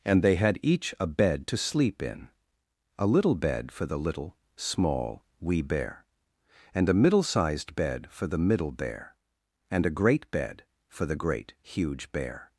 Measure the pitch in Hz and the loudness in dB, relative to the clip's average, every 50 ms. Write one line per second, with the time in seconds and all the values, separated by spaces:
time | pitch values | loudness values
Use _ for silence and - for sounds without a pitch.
0 | _ 104 98 92 85 98 92 85 110 107 98 - - 147 175 170 - - - _ | _ 4 4 6 6 6 4 6 4 2 2 0 0 0 0 0 -2 -8 -6 _
1 | 98 82 76 - 107 92 76 71 67 - - - - - - 147 143 107 - - | -4 -2 2 4 4 4 4 0 -4 -6 -4 -4 -4 -2 0 0 0 0 0 -4
2 | 71 58 55 - 52 - _ _ _ _ _ _ _ _ _ _ _ _ _ - | -6 -6 -6 -10 -16 -20 _ _ _ _ _ _ _ _ _ _ _ _ _ 0
3 | 101 101 120 185 208 185 113 78 78 76 65 58 60 64 - - 85 71 78 73 | 2 4 4 4 4 2 0 2 0 -2 -2 -2 -6 -10 -6 -8 -6 -4 -4 -2
4 | 76 82 - - 71 - - _ _ _ _ - - - - - 92 78 69 64 | -2 -4 -4 -4 -10 -10 -14 _ _ _ _ -10 -8 -6 0 2 2 2 2 0
5 | 60 58 53 - _ _ _ _ 80 82 90 82 71 71 82 73 62 50 - - | -4 -6 -8 -12 _ _ _ _ -2 0 0 0 0 -2 -2 -4 -4 -6 -10 -16
6 | _ _ _ _ _ _ _ _ _ _ _ - - _ _ 92 95 90 92 98 | _ _ _ _ _ _ _ _ _ _ _ -20 -20 _ _ 2 2 4 4 6
7 | 123 180 202 202 165 - - 117 85 78 76 - - - - - 82 71 64 64 | 6 6 6 4 2 2 0 0 0 0 -2 -4 -6 -8 -4 -4 -2 -2 -2 -6
8 | - - - - 101 85 90 80 85 95 113 92 80 76 65 - 69 58 55 - | -8 -14 -10 -8 -6 -4 0 0 2 2 2 2 0 -4 -6 -6 -6 -6 -6 -8
9 | - - _ _ _ _ _ _ _ _ _ _ _ _ 95 92 82 90 78 76 | -14 -18 _ _ _ _ _ _ _ _ _ _ _ _ 0 0 0 0 0 2
10 | 98 113 135 - - _ - 80 65 53 - - _ _ _ _ _ _ - - | 4 4 4 2 -2 _ -4 -4 -4 -4 -8 -16 _ _ _ _ _ _ -6 -6
11 | 90 73 80 78 82 82 71 55 50 - - _ _ - - 101 87 73 69 67 | -4 -4 -4 -2 -2 -2 -2 -2 -6 -14 -20 _ _ -10 -4 -4 -4 -4 -4 -8
12 | - _ - 76 65 62 58 - - _ _ | -10 _ -6 -6 -6 -6 -10 -14 -18 _ _